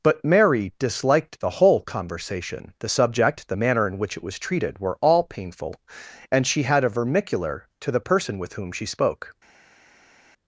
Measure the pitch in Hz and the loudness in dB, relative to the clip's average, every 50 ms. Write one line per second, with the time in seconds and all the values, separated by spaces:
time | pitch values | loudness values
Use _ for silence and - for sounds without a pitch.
0 | - 156 151 - - 147 175 208 220 185 139 113 101 92 - _ 135 120 - - | 4 2 2 2 0 2 4 6 6 4 4 2 0 -4 -4 _ -4 -4 -2 -2
1 | - 131 139 160 156 _ - _ - 92 - - 180 196 151 104 - - - 107 | 2 2 2 2 2 _ -12 _ -4 -4 2 6 6 6 6 4 0 -6 -8 -8
2 | 90 85 85 85 - - 101 92 87 - - - - 85 _ _ - 110 - - | -6 -6 -10 -10 -8 -6 -6 -6 -6 -8 -10 -10 -12 -16 _ _ -8 -4 2 2
3 | 123 117 117 120 110 131 156 - - - - 98 117 127 123 117 107 95 92 95 | 2 2 4 4 2 2 2 -2 -8 -6 -4 0 0 2 2 2 0 0 -2 -4
4 | 107 - - - - 90 - - - - 180 165 110 76 - - 95 92 - _ | -6 -6 -6 -10 -10 -10 -10 -10 -6 -4 -2 -2 -2 -4 -6 -4 -6 -6 -4 _
5 | - 151 165 170 170 _ - - 95 87 87 - - - - _ _ _ - - | 4 4 4 4 2 _ -10 -10 -10 -10 -10 -10 -10 -10 -10 _ _ _ -20 -20
6 | - - - - - _ - 135 127 - - 156 135 120 147 143 131 117 104 120 | -20 -20 -20 -20 -4 _ 0 2 2 2 0 -2 0 2 2 2 2 2 0 0
7 | 120 120 147 196 202 - - 95 85 78 69 76 - _ _ _ - - 123 120 | -2 0 0 -2 -2 -2 -4 -2 -2 -4 -6 -8 -12 _ _ _ -6 -2 -2 -2
8 | - - 185 196 - - 107 95 90 85 - - 98 90 90 - 110 101 - - | 0 2 0 0 0 -4 -6 -6 -8 -8 -8 -10 -10 -10 -8 -8 -8 -10 -2 0
9 | 143 107 71 _ - - _ _ _ _ _ _ _ _ _ _ _ _ _ _ | 0 0 0 _ -16 -20 _ _ _ _ _ _ _ _ _ _ _ _ _ _
10 | _ _ _ _ _ _ _ _ _ | _ _ _ _ _ _ _ _ _